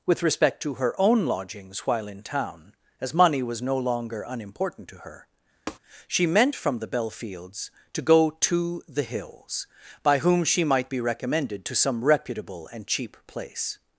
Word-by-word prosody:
With 175 0 +2
respect 165 - +3
to 145 -3 -3
her 125 +4 -1
own 210 -1 +5
lodgings 95 0 -5
while 110 -3 -1
in 100 0 -13
town, - - -5 0.3
as 130 - -5
money 165 -6 +5
was 120 -1 -4
no 135 +1 -1
longer 120 -3 -3
unimportant 110 -5 -6
to - - -16
her, - - -16 0.8
she 175 - +3
meant 230 - +4
from 145 - -2
the 110 -1 -7
Belfields 105 -5 -6 0.2
to - - -2
go 160 0 +7
to 170 +2 0
the 145 0 -2
Hills, 125 - -6 0.4
by 145 -1 +5
whom 175 +1 +4
she 175 - +4
might 135 -5 +2
be 130 -2 -3
recommended 120 -2 -2
to - - -5
some 120 -3 +3
reputable 120 - 0
and 110 -4 -11
cheap - - -2
place. - - -6
130 Hz, 165 wpm, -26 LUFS, 115-160 Hz, 0.8 s, go